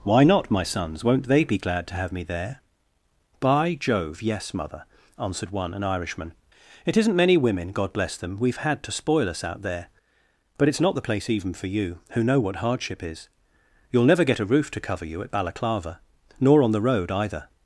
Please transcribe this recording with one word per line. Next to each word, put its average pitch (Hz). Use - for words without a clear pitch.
"Why 113
not, 175
my 95
sons? 80
won't 127
they 143
be 104
glad 87
to -
have 92
me 90
there?" 90
"By 151
Jove! 92
yes, 107
mother," 76
answered 92
one, 95
an 101
Irishman. 87
"It 165
isn't 214
many 180
women 98
God 98
bless 95
them! 92
we've 123
had 147
to -
spoil 151
us 82
out 87
there. 87
But 147
it's 143
not 180
the 127
place 104
even 98
for 95
you, 92
who 120
know 131
what 98
hardship 117
is. 80
You'll 123
never 175
get 131
a 107
roof 139
to -
cover 87
you 80
at -
Balaclava, 98
nor 139
on 113
the 107
road 107
either." 98